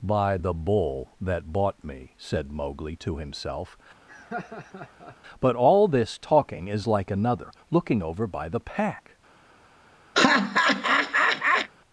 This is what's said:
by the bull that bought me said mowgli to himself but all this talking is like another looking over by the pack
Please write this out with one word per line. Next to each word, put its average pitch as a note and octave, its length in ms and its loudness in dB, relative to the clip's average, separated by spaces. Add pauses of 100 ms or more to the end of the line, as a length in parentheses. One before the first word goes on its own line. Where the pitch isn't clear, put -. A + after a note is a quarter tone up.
by G2 340 2
the F2+ 180 -2
bull D#2+ 640 -2
that F2+ 320 -4
bought G2 320 -2
me C2+ 340 -14
said D2 360 -6
mowgli D2 420 -6
to E2 220 -6
himself D#2 600 -8 (1600)
but B2+ 140 4
all D#3+ 320 6
this C3 320 0
talking G#2+ 480 2
is G#2 220 -2
like G#2 240 0
another G#2 400 0 (180)
looking D#3 320 2
over E2 240 -4
by E2 220 -6
the G#2+ 120 -4
pack - 560 -6 (2750)